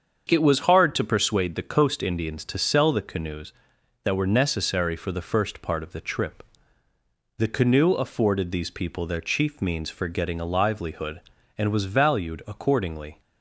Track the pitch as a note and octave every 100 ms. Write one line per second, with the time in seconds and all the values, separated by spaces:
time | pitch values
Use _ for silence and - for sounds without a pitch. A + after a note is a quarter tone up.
0 | _ _ - E3 D3+ C#3 - F#3 E3+ -
1 | A2+ G#2 - G#2 F2+ E2 - - C#3+ -
2 | F#2+ F2 D#2+ D#2+ - - - D3 D#3 A#2+
3 | - F2 D#2+ D2+ D2+ _ _ _ _ _
4 | G2+ F#2+ F#2+ A2+ C#3 G#2 - F#2 F2 E2
5 | - F2 - A2+ G2 - - E2 F2 F#2
6 | - - F2+ - - _ _ _ _ _
7 | _ _ _ - A2 - B2 C3 E3 F#3+
8 | C3 - G#2+ G2 F2+ F2+ E2 - F2 -
9 | E2+ E2+ - - D3 - F#2 E2 D#2 -
10 | F2 F2 E2+ E2 E2+ F2+ G#2+ G#2+ E2 -
11 | D#2 D#2 - _ _ - G#2 G#2+ F#2+ A2+
12 | D3 B2 E2 E2 - - - C3+ F2+ D#2
13 | D2+ - _ _